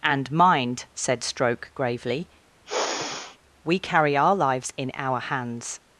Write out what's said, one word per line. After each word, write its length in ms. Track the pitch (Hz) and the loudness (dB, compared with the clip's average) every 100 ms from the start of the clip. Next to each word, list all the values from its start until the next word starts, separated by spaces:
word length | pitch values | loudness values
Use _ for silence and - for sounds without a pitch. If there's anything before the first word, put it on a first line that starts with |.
"And 280 | 156 139 127 | 2 0 0
mind," 540 | 156 180 156 123 123 - | 4 6 6 0 -6 -10
said 280 | - - 120 | -6 -2 -2
Stroke, 480 | - - 123 120 - | -4 0 0 0 -8
gravely, 540 | - 127 120 123 131 180 _ _ _ - - - - - - - - _ _ | -6 -4 -4 -4 -4 -6 _ _ _ -6 -4 -4 -4 -8 -10 -14 -20 _ _
"we 160 | 156 185 | -2 -2
carry 360 | - 175 151 143 | 2 4 4 4
our 180 | 156 | 4
lives 380 | 196 139 131 - - | 4 2 0 -4 -6
in 160 | 131 | -6
our 260 | - 135 123 | -4 -4 -4
hands." 600 | - 139 120 117 - - _ | -2 -4 -4 -8 -10 -14 _